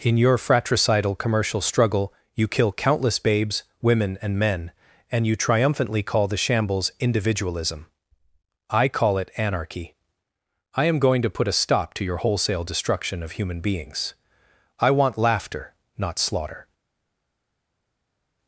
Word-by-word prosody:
In 115 -1 +3
your 125 +1 +5
fratricidal 110 -4 +3
commercial 110 0 -1
struggle 100 -2 +2 0.2
you 110 -1 0
kill 115 0 +2
countless 130 +1 +1
babes, 105 -1 0 0.2
women, 110 -5 +2
and 100 -2 -3
men, 90 -5 -1 0.4
and 115 -1 +1
you 110 0 +1
triumphantly 120 -2 +1
call 105 0 +1
the 100 0 -4
shambles 100 -6 +1
'individualism.' 95 - -1 0.8
I 120 +4 +4
call 100 -6 +1
it 95 - -5
anarchy. 90 -5 -5 0.8
I 135 +4 +1
am 165 -3 +2
going 130 -2 +4
to 110 - -2
put - - 0
a - - +3
stop - - +1
to 100 - -4
your 90 -1 -4
wholesale 100 -3 0
destruction 85 +1 -3
of 80 0 -9
human 90 -3 -5
beings. 90 -4 -4 0.7
I - - +5
want 135 -4 +2
laughter, 115 -2 -1 0.2
not - - -5
slaughter. - - -2
105 Hz, 135 wpm, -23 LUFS, 95-120 Hz, 0.8 s, your